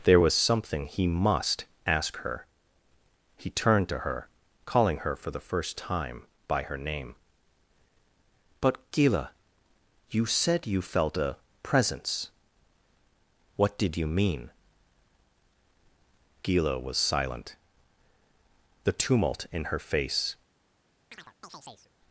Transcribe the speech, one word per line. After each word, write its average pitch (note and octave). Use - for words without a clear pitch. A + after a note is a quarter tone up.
There F2+
was E2+
something G#2
he F#2
must F2
ask D#2
her. -
He -
turned G#2
to C#2
her, B1
calling G2
her C#2+
for -
the C#2+
first -
time C#2+
by C#2+
her D2
name: C#2
"But, C3
Gila, A2+
you A2+
said E3+
you G2
felt E2
a C#2
Presence. -
What G2+
did F2+
you D#2+
mean?" D#2+
Gila D#2
was C2
silent. C2
The F#2+
tumult G2+
in D#2+
her D2
face -